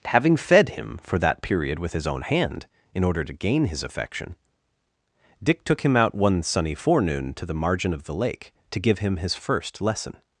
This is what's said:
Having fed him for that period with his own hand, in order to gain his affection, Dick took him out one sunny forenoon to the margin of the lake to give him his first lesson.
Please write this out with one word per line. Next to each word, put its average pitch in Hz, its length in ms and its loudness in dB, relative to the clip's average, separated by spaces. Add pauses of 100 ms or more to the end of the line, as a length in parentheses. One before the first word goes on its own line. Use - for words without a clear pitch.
Having 143 320 4
fed 175 320 6
him 107 340 -10
for - 160 0
that 82 220 2
period 76 380 -2
with 85 140 -6
his 78 120 -4
own 69 180 -4
hand, 139 420 -2 (280)
in 92 100 0
order 85 200 0
to 71 100 -10
gain 123 320 0
his 78 180 -6
affection, - 520 -10 (1040)
Dick 147 220 0
took - 180 0
him 135 160 4
out 113 160 4
one 98 300 2
sunny 80 320 -2
forenoon 76 600 0
to - 100 -10
the 85 80 -8
margin 87 400 -2
of 71 100 -8
the 76 100 -10
lake - 400 -8 (180)
to - 80 -6
give 104 200 2
him 98 180 -2
his 87 160 -4
first - 480 -6
lesson. - 360 -4 (240)